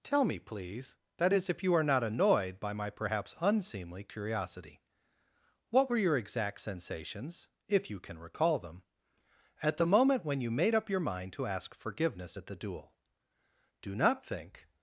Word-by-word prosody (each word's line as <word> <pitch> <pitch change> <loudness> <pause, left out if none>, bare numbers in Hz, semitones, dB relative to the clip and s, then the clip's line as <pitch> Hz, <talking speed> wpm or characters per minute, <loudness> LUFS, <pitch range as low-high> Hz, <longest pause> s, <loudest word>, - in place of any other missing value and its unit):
"Tell 285 -1 +4
me, - - -1
please, 105 +4 -9 0.2
that 180 +3 +4
is 190 -1 +3
if 175 - -2
you 185 -1 +4
are 165 -2 +5
not 135 -4 +4
annoyed 100 -4 +3
by 105 -1 -4
my 105 0 -4
perhaps 105 -1 -3
unseemly 110 - 0
curiosity, 95 -7 -6 0.9
what 265 +3 +5
were 240 - +2
your 180 -9 +4
exact 105 -2 -3
sensations, 100 - -7 0.2
if 200 -2 +2
you 100 -3 -7
can 85 -2 -12
recall 155 - +1
them, 90 -4 -14 0.8
at 155 +1 +1
the 170 - +4
moment 245 +4 +5
when 140 -2 -1
you 120 - -2
made 160 - +3
up 220 -1 +2
your 190 -1 +1
mind 95 - -4
to - - -3
ask - - -4
forgiveness 100 - -3
at - - -11
the - - -9
duel. - - -9 0.8
Do 100 - -7
not 235 - +3
think - - -10
120 Hz, 175 wpm, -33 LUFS, -, 0.9 s, are